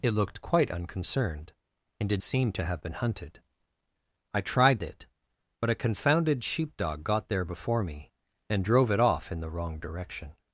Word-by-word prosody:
It 120 - +3
looked 105 -2 -1
quite 170 -3 +3
unconcerned 85 - -3 0.5
and 105 - -2
did 100 -2 +1
seem 130 -2 +2
to 95 - -3
have 85 -2 -4
been 85 -1 -7
hunted. 95 -9 -4 0.9
I - - +1
tried 130 -3 +5
it, - - -9 0.5
but 115 - +1
a - - +4
confounded 145 +4 +2
sheep 160 -2 -1
dog 75 -2 -4
got 105 0 0
there 95 -4 0
before 110 +7 -2
me 75 -5 -8 0.4
and 100 -3 +1
drove 120 +3 +5
it 100 - +3
off 120 -4 +3
in 85 - -4
the 80 0 -6
wrong 85 -1 -5
direction. 85 -2 -9
100 Hz, 175 wpm, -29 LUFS, 85-120 Hz, 0.9 s, tried